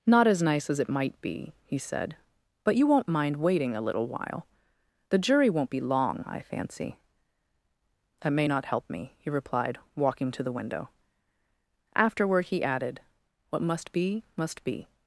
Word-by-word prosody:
"Not 235 0 +9
as 195 -6 +5
nice 150 -2 +2
as 145 -1 0
it - - +1
might 135 -1 -1
be," - - -7
he - - -4
said, - - -5 0.5
"but 215 -1 +4
you 280 +4 +6
won't 280 -7 +6
mind 150 -3 +1
waiting 155 -7 +2
a 110 - -4
little 115 +1 -1
while. - - -7 0.6
The 195 - +5
jury 265 +6 +6
won't 150 -9 0
be 135 - -3
long, 130 0 +1
I - - -7
fancy." - - -8 1.2
"That 150 - +1
may 150 0 +3
not 140 -2 +1
help 115 +1 -2
me," 130 - -9
he 155 - -7
replied, 125 -4 -2 0.2
walking 135 -2 +1
to 140 - -5
the 125 - -3
window. 125 - -6 1.1
Afterward 200 -4 +4
he 180 0 -2
added: 130 -1 -1 0.5
"What - - -2
must 165 0 -2
be, 190 +5 -1
must 160 -2 -4
be." - - -5
150 Hz, 170 wpm, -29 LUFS, 135-190 Hz, 1.2 s, Not